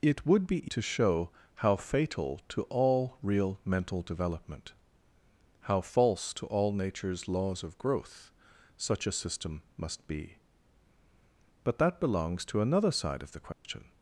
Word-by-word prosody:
It 150 -1 +3
would 185 +4 +6
be 180 -4 -2
to 115 - -2
show 85 -4 +2 0.2
how 100 -2 +4
fatal 135 - -1
to - - -2
all 130 0 +2
real 100 -1 +1
mental 95 -1 -1
development, 85 -1 -6 0.9
how 100 -1 +1
false 120 -1 +3
to - - -7
all 105 -1 +2
Nature's 95 -2 -3
laws 95 0 -1
of 80 +2 -10
growth, - - -3 0.4
such - - -1
a - - 0
system 75 -1 -4 0.2
must - - -7
be; 75 -1 -8 1.2
but 120 -1 0
that 170 +2 +4
belongs 90 -5 0
to 105 - 0
another 190 - +5
side 80 - -1
of 70 - -14
the - - -14
question. - - -11
100 Hz, 145 wpm, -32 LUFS, 90-130 Hz, 1.2 s, would